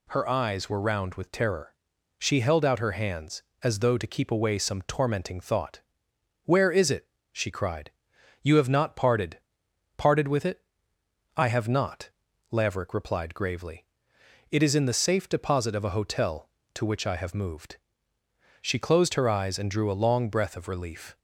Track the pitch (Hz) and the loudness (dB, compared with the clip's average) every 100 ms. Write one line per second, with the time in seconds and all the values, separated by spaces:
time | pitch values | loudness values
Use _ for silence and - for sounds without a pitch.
0 | _ 139 117 131 117 98 - 101 107 104 | _ -4 0 0 0 -2 -4 -2 0 0
1 | 95 92 92 - 113 82 - _ _ _ | -4 -6 -12 -2 -2 -2 -10 _ _ _
2 | _ _ - 143 120 165 147 117 117 90 | _ _ 0 2 4 4 4 2 -2 -2
3 | 107 85 78 - _ _ 127 101 120 120 | -4 -4 -10 -16 _ _ -2 2 2 2
4 | 110 - 139 113 110 101 - 98 - - | -2 -4 -2 0 0 0 -2 -4 -6 -2
5 | 127 101 - 92 - 107 73 - _ _ | 0 -2 -4 -10 -2 -2 -2 -14 _ _
6 | _ _ _ _ - 185 190 180 180 95 | _ _ _ _ 2 4 6 4 2 0
7 | _ _ _ - - - 95 80 - _ | _ _ _ -8 -8 -2 -4 -4 -12 _
8 | _ _ - _ 135 151 127 139 156 - | _ _ -20 _ 4 6 6 2 2 2
9 | 131 113 87 - _ _ _ _ _ - | 2 2 0 -8 _ _ _ _ _ 2
10 | 147 147 143 143 180 - _ _ _ _ | 4 4 2 0 -2 -6 _ _ _ _
11 | _ _ _ - 127 120 110 131 113 - | _ _ _ 0 2 2 2 0 0 -6
12 | - _ _ _ _ 113 107 95 87 107 | -20 _ _ _ _ 0 0 0 -4 -6
13 | - 92 82 - 95 87 87 80 _ _ | -2 -4 -4 -4 -4 -4 -10 -14 _ _
14 | _ _ - _ _ 151 151 147 131 117 | _ _ -20 _ _ 2 4 4 2 0
15 | - 185 - 151 - 143 113 104 101 101 | 0 0 0 -4 2 0 2 -2 -2 -2
16 | 101 - 101 78 - _ _ - 107 107 | -2 -2 -2 -4 -14 _ _ -4 -2 -2
17 | 107 85 87 101 95 78 - - _ _ | -2 -4 -6 -4 -6 -8 -16 -20 _ _
18 | _ _ _ _ _ _ - 123 - 165 | _ _ _ _ _ _ -4 -4 2 4
19 | 175 - 123 104 95 95 101 104 104 98 | 4 2 2 0 -2 -4 -2 0 0 2
20 | 113 123 117 110 101 92 87 92 85 80 | 2 2 0 -2 -2 -6 -8 -8 -8 -12
21 | - - | -16 -20